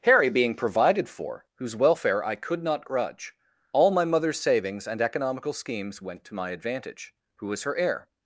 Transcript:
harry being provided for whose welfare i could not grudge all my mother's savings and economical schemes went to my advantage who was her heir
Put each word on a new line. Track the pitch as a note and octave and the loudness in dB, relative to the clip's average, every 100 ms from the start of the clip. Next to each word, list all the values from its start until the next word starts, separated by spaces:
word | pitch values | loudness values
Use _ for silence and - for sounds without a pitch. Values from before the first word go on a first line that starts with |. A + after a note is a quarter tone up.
harry | - B3+ C3+ | 6 6 6
being | A#2+ A#2+ | 4 2
provided | A2 A#2 G2+ C#3 G3+ C3 | 0 0 4 4 4 -4
for | - D#2+ A1+ _ _ | -8 -10 -10 _ _
whose | B2+ | -10
welfare | A2 C#3 E3+ A2+ G2+ | 2 4 4 2 0
i | G#2 | -2
could | G#2+ - E3+ | -6 -6 -4
not | E3 D3+ | -2 -4
grudge | - C3 F2+ - - _ _ _ _ | -2 -4 -4 -8 -18 _ _ _ _
all | C3+ F#3 | 4 4
my | F3+ | 4
mother's | E3+ D#3+ D#3+ C#3+ | 2 2 0 -2
savings | D3+ A#2+ F#2+ G2+ G#2 | 2 2 0 -8 -8
and | A2 | -2
economical | A#2 D3 C3+ C3 D3 | -2 0 -4 -4 -6
schemes | C#3 - A2 G2+ G2 | -8 -8 -8 -8 -10
went | F#2 F2+ | -12 -12
to | - | -10
my | G2+ F#2 | -8 -6
advantage | F2+ A2+ B2+ - - - _ _ | -6 -6 -6 -10 -14 -20 _ _
who | _ | _
was | G2+ G#2 | -6 -4
her | C#3+ C#3+ | -4 -2
heir | F3+ F#2+ - _ | -2 -2 -10 _